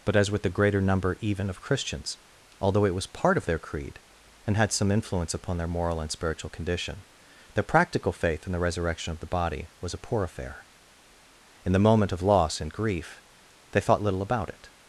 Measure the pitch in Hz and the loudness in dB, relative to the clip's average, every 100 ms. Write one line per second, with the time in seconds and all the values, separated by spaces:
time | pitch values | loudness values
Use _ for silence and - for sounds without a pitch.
0 | - 101 101 104 98 90 104 101 95 95 | 2 2 2 0 -2 2 2 4 2 2
1 | 92 87 107 101 98 92 - 131 - 71 | 0 -2 -4 -2 -4 -6 -4 -4 -2 -8
2 | - - - - - - 98 101 101 90 | -10 -12 -16 -20 -20 -2 2 4 2 0
3 | - - 175 190 - 82 - 78 71 - | -6 0 2 2 0 -4 -4 -8 -8 -14
4 | - - - - - 104 104 - 101 104 | -20 -20 -20 -10 -2 2 2 2 2 2
5 | - 92 82 - - 87 82 85 85 82 | 0 -4 -4 -6 -6 -4 -2 -2 -2 -2
6 | 78 - 82 78 87 - 82 87 - 98 | -6 -4 -4 -4 -10 -8 -4 -4 -6 -10
7 | - - - - - - 101 160 175 - | -16 -20 -20 -20 -4 -4 2 2 2 0
8 | 95 - 87 78 - 87 87 85 85 82 | -2 0 -2 -2 -4 -2 -2 0 -4 -4
9 | - 82 80 90 85 73 82 - 90 - | -6 -8 -4 -2 -2 -4 -10 -12 -10 -10
10 | - 117 90 - 64 - - - - - | -4 -2 -2 -6 -12 -14 -20 -20 -20 -20
11 | - - - - - - 87 95 107 110 | -20 -20 -20 -20 -20 -6 2 4 6 6
12 | 98 87 92 101 80 - 78 - 110 87 | 4 0 4 6 4 -2 -8 -4 -4 -4
13 | - - - - - - - 104 - 107 | -6 -18 -20 -20 -20 -20 0 0 4 4
14 | 104 92 98 123 85 - - - | 4 0 -2 -2 -4 -10 -20 -20